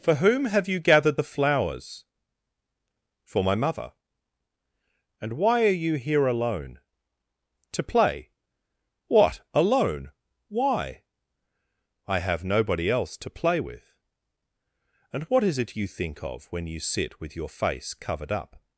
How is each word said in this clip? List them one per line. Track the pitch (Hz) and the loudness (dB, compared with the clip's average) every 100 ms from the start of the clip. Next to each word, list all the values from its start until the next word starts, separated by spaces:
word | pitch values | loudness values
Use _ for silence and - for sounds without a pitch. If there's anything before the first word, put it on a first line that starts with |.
"For | - | 2
whom | 143 190 262 | 4 4 4
have | 262 208 190 | 2 0 0
you | 185 | 0
gathered | 165 151 151 139 | 6 6 6 0
the | |
flowers?" | 143 - 139 143 90 65 - - _ _ _ _ _ _ _ _ _ _ _ _ | -4 0 2 2 0 -4 -12 -20 _ _ _ _ _ _ _ _ _ _ _ _
"For | _ 104 | _ 0
my | 95 101 | 2 2
mother." | 143 - 60 _ _ _ _ _ _ _ _ _ _ _ _ _ | 0 -4 -12 _ _ _ _ _ _ _ _ _ _ _ _ _
"And | 110 | -8
why | 120 208 240 | 0 2 4
are | 220 | 2
you | 185 160 151 | 2 0 -2
here | 127 147 135 | 0 2 2
alone?" | 120 120 92 67 - _ _ _ _ _ _ _ _ _ | 2 0 -2 -6 -14 _ _ _ _ _ _ _ _ _
"To | - | -8
play." | - 240 180 71 - _ _ _ _ _ _ _ _ | 0 2 2 0 -14 _ _ _ _ _ _ _ _
"What, | 226 78 - _ | 4 4 0 _
alone? | 143 185 262 139 73 67 _ _ _ _ | 2 2 2 0 -2 -10 _ _ _ _
Why?" | 208 277 208 69 64 _ _ _ _ _ _ _ _ _ _ - | -4 -2 -2 -4 -10 _ _ _ _ _ _ _ _ _ _ -4
"I | 95 | -2
have | 90 85 | 0 -4
nobody | 92 104 107 85 87 | 0 0 0 0 0
else | 123 87 - | 0 -2 -8
to | - | -14
play | - 165 175 | -2 -2 0
with." | 87 60 _ _ _ _ _ _ _ _ _ _ _ _ _ | -4 -12 _ _ _ _ _ _ _ _ _ _ _ _ _
"And | 139 | -10
what | 160 254 | 0 0
is | 208 131 | 2 -2
it | 113 | -4
you | - 101 | -4 -6
think | - 85 76 | -4 -6 -6
of | - 62 - | -10 -10 -8
when | 87 82 | -8 -6
you | 80 | -8
sit | - - 80 - | -6 -4 -4 -6
with | 78 | -12
your | 82 76 | -8 -10
face | - 98 65 - | -4 -4 -4 -10
covered | - - 78 76 | -12 -8 -8 -4
up?" | 101 - - _ | -6 -8 -20 _